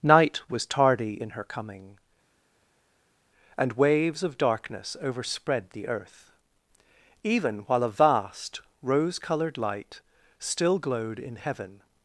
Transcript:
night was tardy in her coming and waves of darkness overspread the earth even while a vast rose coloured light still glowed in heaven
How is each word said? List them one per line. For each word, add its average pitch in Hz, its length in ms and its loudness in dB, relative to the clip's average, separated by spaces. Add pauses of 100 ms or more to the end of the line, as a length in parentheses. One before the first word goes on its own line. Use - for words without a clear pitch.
night 156 460 6
was 120 160 -4
tardy 120 580 2
in 110 100 -8
her 107 120 -10
coming 101 540 -12 (1600)
and 131 160 0
waves 151 500 2
of 156 140 -6
darkness 113 640 -2
overspread 123 720 -4
the 104 180 -8
earth - 420 -8 (920)
even 180 400 0
while 123 220 0
a 120 60 0
vast 110 720 2 (200)
rose 147 380 0
coloured 160 380 -4
light 104 420 -6 (400)
still 180 400 0
glowed 113 400 -4
in 123 160 -10
heaven 101 460 -8 (240)